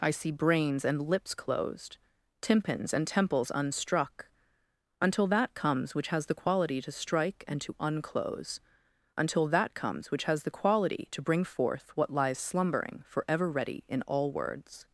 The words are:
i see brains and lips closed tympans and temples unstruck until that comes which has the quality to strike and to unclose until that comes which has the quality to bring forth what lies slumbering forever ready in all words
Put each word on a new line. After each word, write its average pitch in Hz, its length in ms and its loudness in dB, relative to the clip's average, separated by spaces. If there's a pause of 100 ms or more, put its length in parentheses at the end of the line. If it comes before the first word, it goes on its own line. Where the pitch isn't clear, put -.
i 156 60 4
see 156 220 -2
brains 151 520 4
and 147 240 0
lips - 280 -2
closed - 600 -4 (440)
tympans - 500 2
and 156 160 0
temples 147 460 2
unstruck 143 760 -2 (720)
until 190 280 2
that 208 260 2
comes 143 400 0
which 147 140 -2
has 160 180 0
the - 80 -4
quality 165 480 0
to 147 100 -10
strike 165 560 -2
and 147 140 -4
to - 180 -8
unclose - 800 -4 (560)
until 160 340 2
that 170 260 2
comes 76 340 -4
which 147 140 -2
has 156 180 0
the - 160 -6
quality 202 520 0
to - 100 -8
bring 165 240 2
forth - 540 -2
what 147 160 2
lies 135 240 2
slumbering - 680 -2
forever 165 440 0
ready 135 400 -4
in 131 140 0
all 143 280 0
words - 600 -6